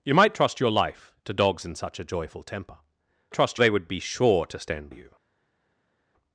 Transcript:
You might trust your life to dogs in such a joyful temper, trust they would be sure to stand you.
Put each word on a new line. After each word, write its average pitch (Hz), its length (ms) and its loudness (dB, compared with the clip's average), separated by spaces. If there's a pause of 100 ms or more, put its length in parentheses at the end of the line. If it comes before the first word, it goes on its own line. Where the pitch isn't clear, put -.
You 139 120 0
might 208 180 6
trust - 260 0
your 120 120 2
life 92 420 -2 (120)
to 107 80 -8
dogs 98 300 2
in 85 120 -10
such - 240 -10
a 95 40 -10
joyful 85 380 -8
temper, 98 360 -14 (540)
trust - 260 -2
they 117 140 4
would 95 160 -2
be 90 120 -8
sure 98 460 0
to - 140 -12
stand 73 320 -10
you. 62 220 -20 (1300)